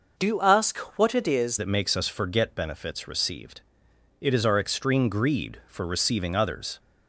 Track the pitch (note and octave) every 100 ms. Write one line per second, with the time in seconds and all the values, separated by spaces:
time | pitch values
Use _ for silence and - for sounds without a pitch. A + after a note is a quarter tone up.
0 | _ _ G3 G#3+ G3 G#3 A3 - - -
1 | A3 B3+ F3+ C3+ A#2+ A#2+ F#2+ G2+ G2 F#2+
2 | - - F#2+ A2 A2 - D#2+ D2+ E2 -
3 | - D2 - D2 A1 - _ _ _ _
4 | _ _ C#3+ B2 A2 G2+ G2 - C3+ C3
5 | B2 G2+ C3 C3 A1+ - - - F2 F2+
6 | - G#2+ F2 F#2+ G2 - - - _ _